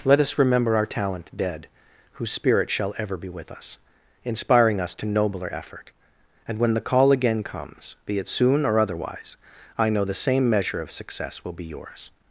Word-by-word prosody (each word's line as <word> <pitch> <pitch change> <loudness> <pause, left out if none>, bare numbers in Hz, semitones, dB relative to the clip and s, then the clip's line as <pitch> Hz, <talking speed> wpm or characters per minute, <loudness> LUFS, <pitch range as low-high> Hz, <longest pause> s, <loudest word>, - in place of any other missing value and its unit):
Let 140 +1 +6
us 145 -2 +2
remember 125 -4 +4
our 110 -1 +2
talent 95 -6 -5
dead, - - -5 0.5
whose - - -3
spirit - - +3
shall 100 +1 -2
ever 100 -4 -4
be 95 +2 -10
with 85 -2 -12
us, - - -9 0.5
inspiring 115 -2 +4
us 90 -1 -3
to - - -8
nobler 105 -4 -1
effort, - - -11 0.6
and 110 -1 -5
when 115 -1 +3
the 115 - 0
call 130 +5 +4
again 120 -5 +2
comes, - - -11
be 105 - -3
it 95 - -4
soon 135 +4 +3
or 110 -1 +3
otherwise, 90 -7 -3 0.4
I 110 -1 +3
know 105 -2 +1
the 95 - -3
same 130 +5 +3
measure 105 -5 +1
of - - -10
success - - -4
will 90 - -7
be 85 0 -10
yours." 65 -6 -13
110 Hz, 190 wpm, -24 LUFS, 95-120 Hz, 0.6 s, Let